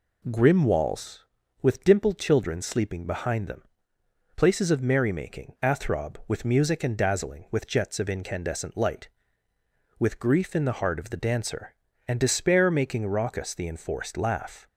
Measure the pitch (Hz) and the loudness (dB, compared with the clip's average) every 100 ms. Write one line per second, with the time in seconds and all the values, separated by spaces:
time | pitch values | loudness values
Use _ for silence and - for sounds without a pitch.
0 | _ _ 139 113 123 185 131 82 67 50 | _ _ -6 4 6 6 4 2 0 -4
1 | - - _ _ _ _ 135 - - 202 | -10 -18 _ _ _ _ 0 2 4 6
2 | 208 185 - 143 87 82 - 123 104 87 | 4 -2 2 2 2 -6 -4 -2 -2 -4
3 | 85 90 123 113 98 - _ _ _ _ | -6 -4 -2 -2 -4 -10 _ _ _ _
4 | _ _ _ - 160 - 180 147 123 135 | _ _ _ 2 4 4 0 0 2 2
5 | 120 85 65 - - - 127 143 - 73 | 2 -2 -8 -12 -16 -4 -2 0 -2 -2
6 | 76 - - 110 117 127 151 165 135 107 | -4 -12 -6 -4 2 2 2 0 -2 0
7 | 98 98 71 73 - 110 - - 101 - | 0 0 -4 -12 -4 -4 0 -2 -2 -4
8 | 98 95 92 92 85 76 87 - 107 - | -4 -4 -6 -6 -4 -6 -8 -2 -2 -2
9 | - _ _ _ _ _ _ _ _ _ | -18 _ _ _ _ _ _ _ _ _
10 | 113 - 120 160 185 170 135 113 95 80 | -2 0 2 2 2 -2 -2 0 -2 -2
11 | - 90 117 120 - - - _ _ _ | -6 -4 -2 -2 -4 -10 -12 _ _ _
12 | - 120 127 - - 180 185 156 131 120 | -6 0 2 2 2 4 4 2 0 -2
13 | 101 104 120 - - - 85 80 - 67 | -2 -2 -2 -4 -8 -8 -8 -8 -6 -6
14 | - - 110 101 - - - | -6 -4 -2 -2 -6 -18 -20